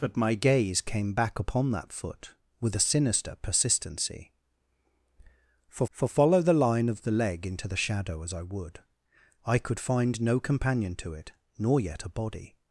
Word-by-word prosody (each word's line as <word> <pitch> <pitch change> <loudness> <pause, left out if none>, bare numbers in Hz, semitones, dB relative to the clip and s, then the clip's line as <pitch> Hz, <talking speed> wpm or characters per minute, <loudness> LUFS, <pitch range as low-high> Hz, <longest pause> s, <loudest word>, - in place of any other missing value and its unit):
But 135 - -4
my 110 -1 +2
gaze 115 -6 +3
came 100 -2 -4
back 115 +1 -1
upon 125 +5 -1
that 110 - -5
foot - - -11 0.3
with 115 -3 -2
a - - -2
sinister 125 0 +3
persistency. - - +1 1.4
For - - -2
for - - -2
follow 160 +5 +5
the 175 0 +5
line 120 -5 +3
of 110 -1 -5
the 115 - -4
leg 110 -6 -1
into 95 +2 -7
the 95 - -7
shadow 95 -5 -2
as 85 +3 -7
I 85 -2 -8
would 90 -2 -11 0.6
I 115 +2 +2
could 120 - -5
find 125 -2 0
no 115 +2 +2
companion 130 -9 -1
to 85 -3 -9
it, 80 0 -15 0.3
nor 130 +7 +3
yet 115 - -7
a 95 - -10
body. 110 +1 -9
110 Hz, 175 wpm, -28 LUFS, 100-125 Hz, 1.4 s, follow